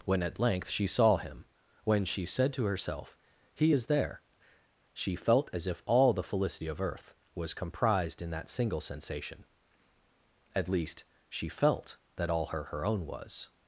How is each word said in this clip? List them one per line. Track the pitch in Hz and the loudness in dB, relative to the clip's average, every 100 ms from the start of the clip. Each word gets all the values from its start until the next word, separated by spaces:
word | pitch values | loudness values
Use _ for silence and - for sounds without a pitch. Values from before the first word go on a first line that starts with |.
'When | - 95 | 0 0
at | 87 78 | 0 0
length | 117 92 - | 0 0 -2
she | - 98 | -2 0
saw | - 113 92 | 6 6 4
him, | 76 65 - _ _ _ | 0 -12 -16 _ _ _
when | - 104 | 0 2
she | 95 - | 2 -2
said | 87 - 135 | -2 0 0
to | 135 | 0
herself, | 107 95 - 73 - - _ _ _ | -2 -2 -4 -6 -10 -20 _ _ _
He | - 160 | 0 2
is | 139 117 | 2 2
there, | 147 95 - _ _ _ _ _ _ _ | 0 0 -6 _ _ _ _ _ _ _
she | - - | -6 -4
felt | 90 - 123 - | 0 4 4 4
as | 90 87 | -4 -2
if | 87 | -4
all | - 120 131 | 2 6 6
the | 95 | 4
felicity | 85 98 95 - 80 | -2 0 0 -2 -4
of | 78 | -2
earth | 95 - - _ _ | -4 -4 -16 _ _
was | 90 82 | -8 -6
comprised | - 87 - 117 98 85 - | -4 -8 0 2 4 0 -4
in | 85 | -6
that | 80 - | -6 -4
single | - 117 80 | -2 0 -2
sensation, | - 73 - 73 - - - _ _ _ _ _ _ _ _ _ _ | -4 -8 -6 -6 -8 -14 -20 _ _ _ _ _ _ _ _ _ _
at | 98 90 | -2 2
least | 92 80 - - _ _ | 0 0 -4 -10 _ _
she | - - | -6 -6
felt | - 147 101 - - _ | 2 2 2 -6 -18 _
that | - 85 | -4 0
all | 82 80 | 0 -2
her | 78 | -4
her | 76 76 | -6 -2
own | 87 107 | 0 0
was. | 76 - - - - _ | -4 -8 -8 -10 -10 _